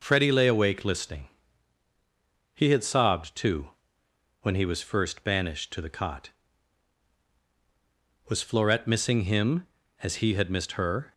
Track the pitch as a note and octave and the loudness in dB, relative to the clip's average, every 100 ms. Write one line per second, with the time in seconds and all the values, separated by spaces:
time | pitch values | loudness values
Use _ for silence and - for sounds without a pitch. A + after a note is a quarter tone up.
0 | - C#3 C#3+ C3 B2+ A2 G2+ F#2+ G#2 F2 | 2 2 4 4 4 4 2 0 -4 -4
1 | - D2+ C2+ _ _ _ _ _ _ _ | -6 -12 -14 _ _ _ _ _ _ _
2 | _ _ _ _ _ - D3 C#3 - C3 | _ _ _ _ _ 0 2 2 2 2
3 | A2+ F2 D#2+ - A2+ D#2+ C#2+ _ _ _ | 4 2 -4 -4 -2 -2 -6 _ _ _
4 | _ _ _ _ G#2+ F#2+ F#2 E2+ - G#2 | _ _ _ _ -2 0 0 -2 -2 -2
5 | F2+ - - G2 F2 D#2 - - D#2+ - | -2 -4 -4 -2 -2 -8 -10 -10 -10 -6
6 | F#2 - - _ _ _ _ _ _ _ | -8 -8 -18 _ _ _ _ _ _ _
7 | _ _ _ _ _ _ _ _ _ _ | _ _ _ _ _ _ _ _ _ _
8 | _ _ - A2 - A2+ G#2+ A#2 - A2+ | _ _ -6 -6 0 0 2 2 2 0
9 | - A#2 F#2 G#2 G#2+ E3+ - _ _ _ | 2 0 2 2 2 -2 -6 _ _ _
10 | F#2+ - A2+ G2 F2+ F#2 - - F2 G#2 | -8 -2 0 0 0 -2 -4 -4 -4 -4
11 | D3+ | -6